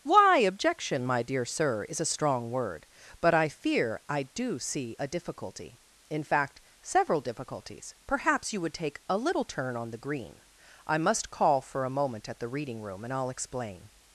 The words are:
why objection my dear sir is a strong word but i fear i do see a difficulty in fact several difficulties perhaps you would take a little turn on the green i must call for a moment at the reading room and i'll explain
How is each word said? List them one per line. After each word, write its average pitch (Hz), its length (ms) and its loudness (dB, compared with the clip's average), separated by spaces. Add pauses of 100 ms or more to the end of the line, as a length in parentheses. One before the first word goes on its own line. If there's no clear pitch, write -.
why 370 360 8
objection 190 640 2
my 123 180 2
dear 131 220 0
sir 120 380 0
is - 160 -6
a 165 60 0
strong 127 460 0
word 110 360 -4 (340)
but 170 120 6
i 160 160 4
fear 147 600 -2
i 143 140 0
do 226 360 -4
see 120 400 -6
a 143 80 -4
difficulty 104 720 -10 (320)
in 156 140 -2
fact 147 360 0 (220)
several 269 380 2
difficulties - 760 -10 (120)
perhaps 277 460 0
you 202 80 -2
would 165 140 -2
take 156 340 -6
a 185 80 2
little 302 280 0
turn 127 320 -4
on 117 140 -6
the 113 80 -10
green 117 420 -8 (460)
i 156 120 2
must - 320 0
call 151 300 4
for 135 240 -4
a 127 60 -2
moment 131 380 -2
at 117 120 -10
the 120 80 -4
reading 127 340 -6
room 101 220 -8
and 123 80 -6
i'll 131 180 -2
explain 110 600 -8 (240)